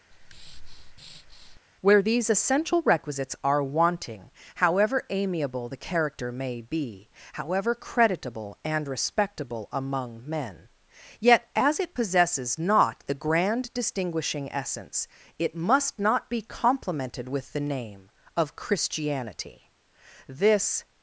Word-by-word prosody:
Where 200 +1 +7
these 230 +2 +2
essential 280 - +3
requisites 145 - +1
are 140 +1 +3
wanting, 145 - -1 0.3
however 205 +9 +3
amiable 155 -11 -2
the 135 - -10
character 150 -8 -2
may 125 -1 -6
be, 115 -6 -6 0.2
however 195 +9 -1
creditable 130 - 0
and 155 -1 -1
respectable 135 - -2
among 130 -3 -5
men; 140 - -6 0.5
yet 235 0 +6
as 290 +5 +3
it 355 -2 -3
possesses 175 - +2
not 205 +6 +3
the 140 - -1
grand 190 - 0
distinguishing 165 - -2
essence, - - -3 0.3
it 165 0 -1
must 265 +11 +2
not 215 +5 +1
be 235 -2 -2
complimented 170 - -2
with 135 -1 -5
the 150 - -2
name, 115 -9 -6 0.2
of 165 -3 0
Christianity. 145 - -3 0.6
This 200 +10 +3
160 Hz, 110 wpm, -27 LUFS, 135-210 Hz, 0.6 s, Where